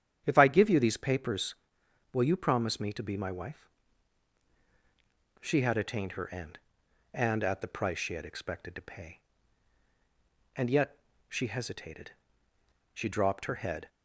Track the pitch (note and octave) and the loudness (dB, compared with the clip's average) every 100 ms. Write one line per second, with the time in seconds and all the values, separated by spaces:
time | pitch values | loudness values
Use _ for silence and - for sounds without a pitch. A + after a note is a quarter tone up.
0 | _ _ - D3 C#3 E3+ G#3+ D#3+ A#2+ - | _ _ 4 8 10 8 6 6 4 0
1 | - C3 - G2 - - _ _ _ _ | -2 -2 -2 -4 -6 -10 _ _ _ _
2 | _ B2+ C3 F3+ - B2 A2+ - G#2 G#2 | _ 0 2 2 2 0 0 -4 -6 -6
3 | G#2 G2 F#2+ F2+ G#2+ - _ _ _ _ | -6 -4 -4 -6 -8 -12 _ _ _ _
4 | _ _ _ _ _ _ _ _ _ _ | _ _ _ _ _ _ _ _ _ _
5 | _ _ _ _ - D#3 B2 A2 G2+ A2+ | _ _ _ _ 0 2 2 0 -2 -4
6 | F#2+ G2 F2+ F#2 E2 - _ _ _ _ | -6 -6 -8 -8 -12 -16 _ _ _ _
7 | _ - A#2+ A2 G2+ F#2+ - - G2 E2+ | _ -2 0 0 0 -2 -6 -4 -4 -2
8 | - E2+ D#2+ - - E2+ - E2+ - - | -6 -8 -10 -12 -10 -10 -10 -14 -16 -16
9 | D#2+ - _ _ _ _ _ _ _ _ | -16 -20 _ _ _ _ _ _ _ _
10 | _ _ _ _ _ - B2 C#3 C#3 - | _ _ _ _ _ -4 0 2 0 -6
11 | _ _ _ - A#2 A#2+ A#2 - E2 D#2 | _ _ _ -6 -4 -4 -6 -10 -12 -16
12 | - - _ _ _ _ _ _ _ - | -18 -20 _ _ _ _ _ _ _ -6
13 | A2 G2 G2 - - B2+ F#2+ D#2+ - _ | -4 2 2 2 -6 -6 -4 -6 -10 _